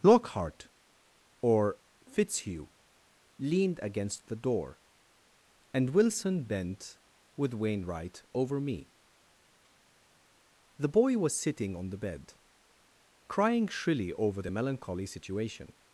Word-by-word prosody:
Lockhart 210 - +6 0.7
or 110 -3 +5 0.3
Fitzhugh 205 - -1 0.7
leaned 175 +5 +2
against 100 0 -4
the 115 - -5
door, 120 +2 -2 1.0
and 130 0 +3
Wilson 205 -3 +4
bent 95 -3 -5 0.4
with 140 -3 0
Wainwright 90 -6 -4
over 130 +3 0
me. 140 -4 -5 1.9
The 150 - +1
boy 235 - +6
was 160 -8 +2
sitting 110 - -2
on 90 +2 -7
the 100 - -7
bed, 95 -8 -8 0.9
crying 220 +2 +4
shrilly 145 - 0
over 105 -2 0
the 90 -2 -5
melancholy 100 -4 -3
situation. 105 +3 -7
115 Hz, 100 wpm, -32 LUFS, -, 1.9 s, Lockhart